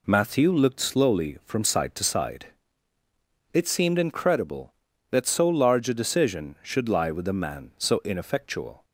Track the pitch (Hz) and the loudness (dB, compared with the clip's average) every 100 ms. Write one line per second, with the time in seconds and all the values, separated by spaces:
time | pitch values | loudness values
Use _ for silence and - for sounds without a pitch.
0 | - 101 104 - 165 170 135 - - 127 | 4 2 2 2 2 4 2 0 -4 2
1 | 135 98 76 69 - 113 110 - 67 - | 2 2 -2 -8 -6 -2 0 0 -2 -4
2 | - 92 62 62 - _ _ _ _ _ | -2 -2 -6 -10 -20 _ _ _ _ _
3 | _ _ _ _ _ 165 170 - 175 175 | _ _ _ _ _ -2 0 0 2 2
4 | 170 - 180 151 80 71 65 _ _ _ | 0 0 0 0 -2 -8 -12 _ _ _
5 | _ 127 127 - 170 165 123 123 117 117 | _ -2 0 2 2 4 4 4 0 -4
6 | 113 175 135 90 73 71 - 135 120 92 | -2 0 0 -2 -10 -14 -6 -4 0 0
7 | 80 80 90 95 82 73 62 _ - 110 | 0 -2 -4 -2 -4 -8 -16 _ -2 -2
8 | - 90 - 143 - 90 58 - _ | -2 -6 -4 -6 -6 -10 -10 -16 _